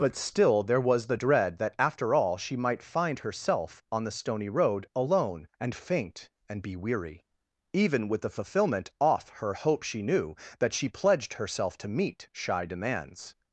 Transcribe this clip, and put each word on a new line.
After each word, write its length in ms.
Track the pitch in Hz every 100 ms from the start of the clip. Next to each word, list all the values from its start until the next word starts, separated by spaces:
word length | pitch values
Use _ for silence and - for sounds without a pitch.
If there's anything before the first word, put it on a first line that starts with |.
But 140 | 139
still 480 | - - - 180 104
there 180 | 101 123
was 240 | 127 123
the 100 | 113
dread 440 | 117 123 139 92 85
that 180 | 107 -
after 380 | 143 - 117
all 220 | 143 95 92
she 180 | -
might 260 | 127 123 120
find 380 | - 165 170 135
herself 640 | 110 - - 139 82 - _
on 140 | 110
the 80 | 110
stony 360 | - - 110 101
road 380 | 123 147 101 -
alone, 540 | 131 131 190 120 85 80 _
and 160 | 123
faint 540 | - - 175 92 - - _ _
and 160 | 104
be 140 | 98 92
weary. 480 | 104 117 85 78 _ _ _ _ _
Even 340 | 180 208 135 104
with 140 | 107
the 80 | 107
fulfillment 640 | - 101 190 208 101 - _
off 280 | 151 123 - -
her 120 | 107
hope, 280 | 95 156 151
she 180 | - 113
knew 360 | 104 185 78 78 - -
that 140 | 120
she 140 | - 139
pledged 460 | - 196 175 -
herself 440 | - 101 - 92 -
to 100 | 104
meet 400 | 120 190 - -
shy 340 | - - 92
demands. 680 | 87 90 110 110 71 - - _ _